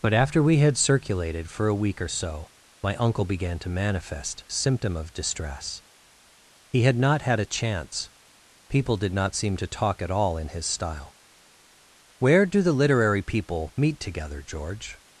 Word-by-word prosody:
But 110 -1 +2
after 135 +8 +5
we 155 +2 +6
had 145 -3 +5
circulated 85 - +1
for 105 +3 -2
a 105 - +2
week 100 -1 -2
or - - -3
so, 80 0 -5 0.3
my 100 0 -1
uncle 115 -3 +1
began 90 -3 -4
to 90 - -8
manifest 95 -1 -4
symptom 120 -10 0
of 80 +1 -10
distress. - - -5 0.9
He 125 -3 +2
had 130 -1 +5
not 140 +4 +4
had 125 -4 +1
a 105 - 0
chance. 105 -5 -3 0.6
People 130 -5 +1
did 100 -2 -2
not 95 0 -1
seem 100 -3 -1
to - - -5
talk - - -2
at 90 - -5
all 95 -3 0
in 80 -1 -7
his 85 +1 -8
style. 80 -4 -4 1.0
"Where 160 +10 +7
do 200 +2 +3
the 175 -3 +3
literary 125 -8 +4
people 85 -8 -4
meet 150 +2 +1
together, 75 -7 -8
George? 80 +9 -10
105 Hz, 170 wpm, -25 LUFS, 85-130 Hz, 1.0 s, Where